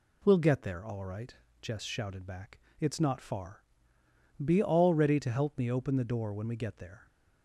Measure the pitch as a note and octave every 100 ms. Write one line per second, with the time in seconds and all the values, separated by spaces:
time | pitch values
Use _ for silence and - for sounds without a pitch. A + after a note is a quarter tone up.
0 | _ _ G3+ F#3+ D3+ C3+ G2+ F2 A2 G2+
1 | F#2+ F#2+ B2 - _ _ - G#2+ - -
2 | G2+ F#2+ F#2 F#2 G2 - _ _ D3+ -
3 | D#3 B2+ - G#2+ F#2 - _ _ _ _
4 | _ _ _ - C#3+ F3+ G#3 E3 F3+ D#3
5 | D3 D3 C3 A#2 D3 - A#2+ B2+ C3+ C3+
6 | A#2+ A#2+ A2 G2+ A2+ A#2 A2+ - F2 G2
7 | _ _ _ _